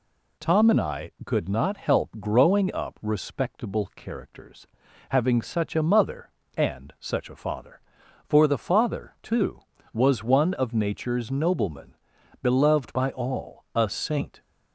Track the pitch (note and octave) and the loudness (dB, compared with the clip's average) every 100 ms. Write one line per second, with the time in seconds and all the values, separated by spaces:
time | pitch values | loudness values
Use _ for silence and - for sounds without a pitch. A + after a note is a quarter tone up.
0 | _ _ _ _ - F#3+ A3+ D3+ D#2+ C#2+ | _ _ _ _ 0 4 6 4 0 -4
1 | D#2 _ - A2 E2+ G#2 D#3+ - - A#2+ | -10 _ -2 -2 0 -2 -2 -2 2 2
2 | D2+ A2+ G2+ A2 D#3 G3+ F#3+ E2 C#2 - | 2 -8 0 4 4 4 0 -2 -6 -6
3 | G#2+ G#2 - - B2 - G#2 A2 G2 - | -4 -4 -6 -6 -6 -6 -4 -4 -4 -10
4 | - C#2+ - - G#2+ - - _ _ - | -12 -10 -12 -20 -20 -20 -20 _ _ -20
5 | - C3 B2 A#2+ - E3+ D#3+ D#3+ D#3 G#3+ | -2 0 2 0 0 -4 -2 -2 2 2
6 | A#2+ B1 - _ _ - C3 B1+ C#2 - | 0 -6 -16 _ _ -4 -2 -4 -16 -18
7 | - A2 - D#2 F2+ C#2+ - - _ _ | -6 -6 -6 -10 -8 -8 -10 -20 _ _
8 | _ _ _ D3 D3+ C#3 - F#3+ A#3 F2+ | _ _ _ 2 4 0 0 0 2 -4
9 | A#1 _ - A#3 C3+ - _ _ _ A2 | -10 _ -4 -2 -2 -4 _ _ _ 0
10 | C3+ A#2 A2+ C3 E3+ F3+ B2+ A2+ G#2 G2+ | 2 2 2 2 2 0 -2 0 0 -2
11 | B2 B2 A2+ C3+ E3 E3 G2 C#2+ - _ | -4 -4 -2 -2 -2 0 -2 -4 -16 _
12 | _ _ _ _ B2 B2+ D3 D3+ C#3 B2+ | _ _ _ _ 0 4 4 2 0 -2
13 | C3 - B2 E3+ - - _ A2+ A2 - | -2 -2 -4 -4 -8 -18 _ -2 0 -2
14 | - D3+ - - _ _ _ | -4 -4 -4 -12 _ _ _